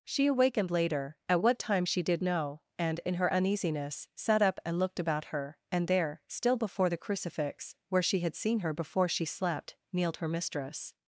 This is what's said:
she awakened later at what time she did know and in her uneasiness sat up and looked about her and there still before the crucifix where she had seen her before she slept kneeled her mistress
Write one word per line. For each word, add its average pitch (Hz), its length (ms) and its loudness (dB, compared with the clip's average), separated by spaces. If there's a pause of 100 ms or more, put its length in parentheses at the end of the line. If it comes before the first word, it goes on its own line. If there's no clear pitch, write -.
she - 220 0
awakened 254 460 4
later 160 460 0 (120)
at 180 120 4
what 233 180 4
time 190 260 0
she - 180 -2
did 170 180 0
know 160 400 -2 (160)
and 165 280 0
in 180 100 -2
her 180 160 2
uneasiness 180 840 -2
sat 214 260 0
up 196 240 2
and 170 140 0
looked 185 200 0
about 160 260 -2
her 143 320 -6 (140)
and 175 160 0
there 165 400 0
still 247 300 0
before 196 320 0
the 165 80 0
crucifix - 800 -4 (140)
where 185 120 4
she 175 200 0
had 170 140 -2
seen 226 240 0
her 165 140 -2
before 180 340 0
she 170 180 -2
slept - 500 -4 (180)
kneeled 175 240 0
her 170 100 -4
mistress 156 680 -4 (220)